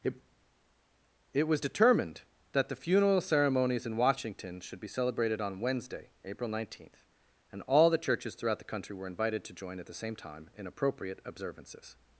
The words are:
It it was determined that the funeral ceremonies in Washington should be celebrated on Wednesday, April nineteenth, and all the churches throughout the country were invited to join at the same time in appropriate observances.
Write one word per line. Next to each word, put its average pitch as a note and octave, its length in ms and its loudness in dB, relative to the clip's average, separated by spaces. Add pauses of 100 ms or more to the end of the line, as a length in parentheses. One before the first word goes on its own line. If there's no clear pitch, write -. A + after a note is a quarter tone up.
It C3 120 -2 (1160)
it D3 100 2
was D#3 180 2
determined C#3+ 640 4 (300)
that C3+ 160 2
the C3+ 60 -4
funeral G3 460 4
ceremonies C3 680 2
in A2+ 120 -2
Washington A2+ 640 0
should F2+ 200 -12
be G#2+ 80 -10
celebrated A2+ 540 0
on G2 180 -4
Wednesday, A#2 520 -4 (120)
April A2 260 -6
nineteenth, G#2+ 560 -8 (460)
and G2 120 -10
all D#3 260 6
the E3 80 2
churches A#2+ 380 -2
throughout A2+ 220 -2
the - 160 -10
country G2+ 220 -8
were F#2+ 120 -8
invited G#2+ 360 -2
to F#2 100 -14
join F#2 260 -8
at F2 80 -12
the F2+ 80 -14
same F2+ 220 -8
time D#2 400 -14
in G2+ 100 -10
appropriate G2 580 -4
observances. - 720 -12 (240)